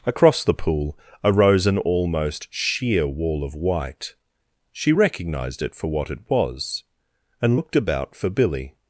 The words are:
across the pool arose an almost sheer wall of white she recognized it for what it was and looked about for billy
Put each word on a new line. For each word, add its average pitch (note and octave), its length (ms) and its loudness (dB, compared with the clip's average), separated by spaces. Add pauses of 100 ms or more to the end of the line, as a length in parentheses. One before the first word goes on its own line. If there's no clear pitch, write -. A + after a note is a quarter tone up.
across D3 400 4
the F2+ 80 2
pool D2+ 440 -2 (260)
arose G2 440 4
an G2 100 2
almost E2+ 720 -2
sheer G#2 560 -2
wall D2+ 380 -4
of C#2 100 -8
white D2+ 640 -4 (560)
she - 200 0
recognized E2 720 0
it D2 140 -4
for E2 140 -6
what D2+ 220 -2
it C#2+ 180 -8
was C#2 560 -2 (560)
and A#2+ 160 4
looked - 220 -2
about D#2+ 380 0
for - 160 -4
billy D#2 460 -2 (140)